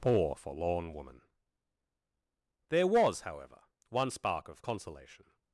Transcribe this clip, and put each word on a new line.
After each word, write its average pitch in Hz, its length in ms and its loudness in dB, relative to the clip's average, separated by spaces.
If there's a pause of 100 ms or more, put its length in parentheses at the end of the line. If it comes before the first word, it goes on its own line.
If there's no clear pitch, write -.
Poor 92 340 4
forlorn 82 600 -4
woman! 65 300 -16 (1500)
There 175 180 4
was, 196 340 4
however, 71 420 -14 (260)
one 127 220 0
spark 87 360 -4
of 80 140 -20
consolation. 82 680 -10 (260)